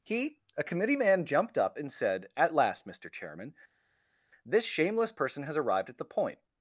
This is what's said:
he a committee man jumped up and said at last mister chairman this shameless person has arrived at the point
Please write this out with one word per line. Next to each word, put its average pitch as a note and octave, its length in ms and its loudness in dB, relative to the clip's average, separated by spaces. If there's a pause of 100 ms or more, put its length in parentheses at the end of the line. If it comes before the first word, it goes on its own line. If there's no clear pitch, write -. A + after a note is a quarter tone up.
he B3+ 380 -4 (160)
a D3+ 60 -2
committee A3 340 0
man G3 280 4
jumped D#3+ 340 0
up A2+ 180 2
and C#3 160 -8
said F#2+ 420 -2
at D#3+ 200 2
last A2+ 320 2
mister F2+ 200 -14
chairman F2 460 -12 (920)
this G3 200 2
shameless G#3+ 480 0
person C#3+ 300 -4
has D3 120 -8
arrived G2+ 340 0
at B2 80 -18
the - 60 -10
point - 360 -4 (220)